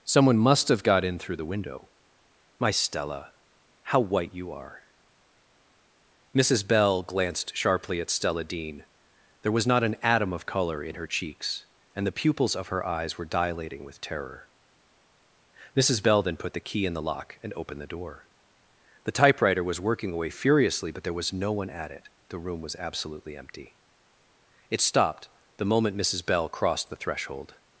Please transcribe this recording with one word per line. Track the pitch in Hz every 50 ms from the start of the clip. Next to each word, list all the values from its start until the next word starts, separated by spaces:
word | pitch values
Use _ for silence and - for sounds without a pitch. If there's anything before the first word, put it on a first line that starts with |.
| _
Someone | - - 143 139 135 120
must | 110 110 131 143 - - -
have | 127 101 -
got | 107 98 92 90
in | 92 90 85
through | - - 87
the | 78 80
window. | 78 95 104 90 71 65 - - _ _ _ _ _ _ _ _ _ _ _ _ _ _ _
My, | 120 110
Stella, | 101 - - - - 78 71 73 71 69 69 - _ _ _ _ _ _ _ _ _ _ _
how | - - 135
white | 117 92 98 92 87 - 92
you | 90 90 87
are!" | 76 69 67 - - - _ _ _ _ _ _ _ _ _ _ _ _ _ _ _ _ _ _ _ _ _ _ _ _ _ _ _ _ _ _ -
Missus | 135 131 - 135 107 101
Bell | 98 117 107 104 101 95 92 87
glanced | - 90 95 92 87 80 - - - -
sharply | - - 107 92 87 - - 92 85
at | 85 -
Stella | - - - 92 82 85 80
Dean, | 78 90 85 80 78 73 71 - _ _ _ _ _ _ _ _ _ _ _ -
there | 107
was | 110 117 104
not | 123 123 123 117
an | 110 107 - -
atom | 117 117 113 104 92 90
of | 82 -
colour | - - 98 90 85 80 73 76
in | 80 78
her | 78 82
cheeks, | 78 - - 90 80 71 _ - - - - - _ _ _ _ _ _
and | 98 101
the | 104
pupils | - - - 156 147 - 135 107 -
of | 95 92
her | - 95 92 92
eyes | 92 85 80 82 80 -
were | - 85
dilating | 80 - 90 87 87 85 85 80 80 - 71 73
with | 69 - -
terror. | - - 82 76 69 65 65 - - _ _ _ _ _ _ _ _ _ _ _ _ _ _ _ _ _ _ _ _ _ _ - - - _
Missus | 135 131 - 127 107
Bell | 95 110 107 104
then | 92 92 85
put | - - 90 -
the | 82
key | - - - 107 98
in | 90 85
the | 80
lock | 78 80 73 69 - _ - _
and | - 107 -
opened | 85 80 - 73 71
the | 71
door. | 71 85 85 87 82 71 - - _ _ _ _ _ _ _ _ _ _ _ _ _ _ _ _
The | -
typewriter | - - - 139 139 - 113 98 92 90 87
was | 90 87 82
working | 92 110 117 - - 95 85
away | 82 82 78
furiously, | - - - 135 147 151 127 95 - - - 82
but | 76 - -
there | 90 85
was | 87 85 - 98
no | 92 98 104
one | 107 104 95 95
at | 71 85 80 73
it, | 69 - _ - _ _ _ _
the | -
room | 87 82 90 87 82
was | 80 76 -
absolutely | - 87 82 78 - - 78 76 76 _ 78 73
empty. | 71 67 67 - 78 67 - _ _ _ _ _ _ _ _ _ _ _ _ _ _ _ _ _ _ _ _
It | - 101
stopped | - - - 131 104 80 78 - - - _ _ _ _ _
the | - 104
moment | 101 110 113 113 107 95
Missus | 101 92 - - 87
Bell | - - 95 87 80
crossed | 78 - - 104 90 80 - - _
the | 90
threshold. | - - 87 73 - - - 69 67 73 - - _ _ _ _ _